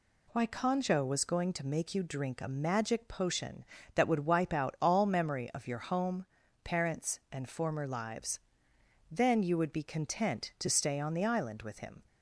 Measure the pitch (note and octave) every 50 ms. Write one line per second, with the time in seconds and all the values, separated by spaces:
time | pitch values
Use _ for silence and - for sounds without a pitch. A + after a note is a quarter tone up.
0 | _ _ _ _ _ _ - A#3 A#3 A3+ - - - B3+ C4+ C#4 B3+ - F3+ D3
1 | C3+ C3 C#3 C3+ - - F3 F3 F3 F#3 F3 - C#3 C3+ D3 D#3 E3+ - - G3
2 | F3+ D#3+ - C#3 C#3+ C3 B2 - - A#2 C3+ C#3 D3+ E3 F#3 G#3+ A3 - A#3 A3
3 | - _ - - F#3 F3 E3+ - - - - - - _ - - - - - -
4 | D3+ - E3 D3 C#3+ D#3 E3+ E3+ F#3 - E3+ D3 C3+ C3+ - _ C#3+ E3+ F3+ G3
5 | G#3 G3+ F#3+ F3 E3 D3+ C#3+ C3 A#2+ - - C3 - B2 B2 A#2 - - F#3 F3+
6 | F3+ F#3 F#3 F#3 F#3 _ _ _ _ _ _ _ _ - F3 E3+ E3+ E3+ D#3 -
7 | - - - - _ _ - C3+ C3 - - - E3 D#3+ D#3 D3+ D3 C3+ C3 A#2
8 | A2+ A2+ A2+ - - - - - _ _ _ _ _ _ _ _ _ _ _ _
9 | _ _ D#3+ D#3+ A#3+ B3+ A#3+ A3 F#3+ F3 F3 E3 E3 D3 - D#3+ D3 - - D#3+
10 | D3+ - - - A3 F#3+ B2 G#2 - - - _ - - - - - D3+ C#3+ C#3+
11 | C#3+ D#3 D#3+ E3+ G3 A3+ A#3+ A3 D3+ A2+ G#2+ A2 A2+ G#2+ G2+ - A2+ G#2+ G#2+ -
12 | - _ _ _